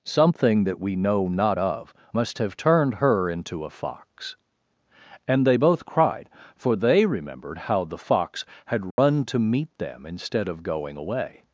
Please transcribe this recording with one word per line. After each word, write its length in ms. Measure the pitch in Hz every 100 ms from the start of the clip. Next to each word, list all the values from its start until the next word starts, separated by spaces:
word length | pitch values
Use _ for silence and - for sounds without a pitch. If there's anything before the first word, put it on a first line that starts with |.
Something 600 | - - 165 - 120 107
that 160 | 95 92
we 160 | 98
know 320 | 95 98 104 92
not 320 | 90 104 92
of 360 | 95 78 - _ _
must 240 | 113 117 -
have 220 | 107 -
turned 380 | 156 165 143
her 340 | 104 139 104 90
into 360 | 85 85 85
a 60 | 78
fox.' 640 | - 71 - _ _ - - _ _ _ _ _ _ - - -
And 180 | 131 135
they 100 | 123
both 300 | 151 170 -
cried, 420 | - 147 117 - - - _
for 200 | 127 107
they 300 | 117 175 214
remembered 520 | 110 73 67 71 82
how 260 | - 101
the 140 | 82 82
fox 460 | - 107 85 - - - -
had 180 | 117
run 400 | 92 - 139 147 123
to 120 | 123
meet 300 | 110 123 156 -
them 260 | 73 62
instead 440 | 76 87 - 113 95
of 160 | 80
going 320 | 85 78 73 73
away. 460 | 78 123 78 - _